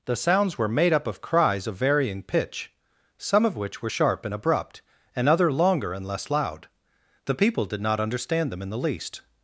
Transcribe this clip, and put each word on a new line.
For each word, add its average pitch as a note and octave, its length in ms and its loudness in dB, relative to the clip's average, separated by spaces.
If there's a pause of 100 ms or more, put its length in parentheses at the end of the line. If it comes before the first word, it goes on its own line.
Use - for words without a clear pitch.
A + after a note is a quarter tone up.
The B2 100 -2
sounds F#3+ 420 0
were A2 100 2
made D#3 260 2
up D3 140 0
of G#2+ 140 -6
cries A2+ 460 2
of G#2 80 -4
varying B2 480 0
pitch, - 500 -4 (440)
some G#3+ 280 2
of F#3+ 100 0
which G2+ 260 -4
were A2+ 80 -4
sharp A2+ 420 0
and G2+ 80 -2
abrupt, G#2+ 480 -2 (340)
and B2+ 140 2
other E3 240 4
longer D3+ 400 2
and G2 120 -6
less G2 240 -6
loud. B2 380 -2 (600)
The C3+ 80 0
people G#3 300 2
did G2+ 160 -4
not G#2+ 200 0
understand B2 500 -2
them F#2 100 -6
in G2 80 -6
the G#2 80 -6
least. C3 440 -6 (220)